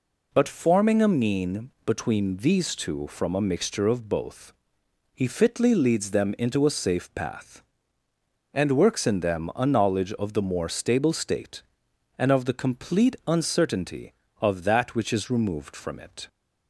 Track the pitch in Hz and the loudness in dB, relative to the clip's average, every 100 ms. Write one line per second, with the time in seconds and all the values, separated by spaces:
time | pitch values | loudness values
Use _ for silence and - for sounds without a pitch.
0 | _ _ _ - 139 - 165 185 214 220 | _ _ _ 0 0 -2 2 4 4 4
1 | 214 160 110 98 90 98 123 _ - 113 | 2 2 0 0 -2 -4 -8 _ -4 -2
2 | - 107 98 92 123 190 165 - - 71 | 0 0 0 0 0 0 -2 -6 -6 -6
3 | 71 - 87 92 104 85 - - 101 123 | -8 -4 -2 0 0 -2 -4 0 0 0
4 | 107 87 58 - - _ _ _ _ _ | -2 -4 -4 -14 -20 _ _ _ _ _
5 | _ - 127 - 233 - 240 214 127 113 | _ -6 -6 2 2 4 2 4 4 2
6 | 101 101 101 - 120 135 143 - 95 87 | 0 0 0 -2 -2 2 0 0 -2 -2
7 | - - 76 - - - _ _ _ _ | -4 -8 -8 -10 -18 -20 _ _ _ _
8 | _ _ _ _ _ 135 147 131 214 - | _ _ _ _ _ -2 2 4 4 2
9 | 123 98 85 82 85 - 131 127 101 95 | 0 0 0 -2 -6 -2 2 4 4 2
10 | 95 107 104 107 98 90 82 - - 127 | -2 -4 -2 -2 -2 -2 -2 -4 0 2
11 | 156 160 - - - - _ _ _ _ | 2 -2 -4 -4 -6 -20 _ _ _ _
12 | _ - 127 135 123 120 131 123 - 180 | _ -2 2 2 2 -2 -2 -4 -2 2
13 | 247 - - 165 156 - 160 98 87 67 | 2 2 -2 0 0 0 0 0 -4 -10
14 | 60 _ _ _ 107 95 90 113 120 120 | -14 _ _ _ 0 0 2 2 2 -4
15 | - 113 - 123 107 76 - - - 69 | -2 -4 -2 -2 0 -4 -8 -12 -10 -12
16 | - - - _ _ _ | -16 -18 -20 _ _ _